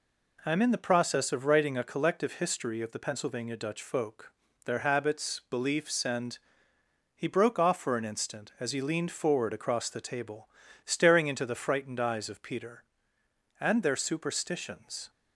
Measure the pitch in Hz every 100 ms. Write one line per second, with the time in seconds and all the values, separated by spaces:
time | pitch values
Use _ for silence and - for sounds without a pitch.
0 | _ _ _ _ - 165 247 208 - 175
1 | 170 143 131 131 139 151 147 127 120 139
2 | 156 170 139 - 175 - 120 113 113 -
3 | - 135 143 120 117 113 113 107 - 139
4 | 110 - - _ _ _ - 120 143 143
5 | 147 151 - - _ 123 131 151 - -
6 | 131 120 120 - _ _ _ _ _ _
7 | _ _ 160 185 226 202 170 175 - 120
8 | 110 107 - 107 107 - 120 135 135 165
9 | 170 - 160 143 113 107 - 117 - 113
10 | - 127 110 107 - _ - - - -
11 | 170 170 151 131 123 120 - 139 135 123
12 | 120 113 104 101 - 120 117 120 _ _
13 | _ _ _ _ _ _ 151 226 165 131
14 | - 160 147 - - 175 - 95 - -
15 | - _ _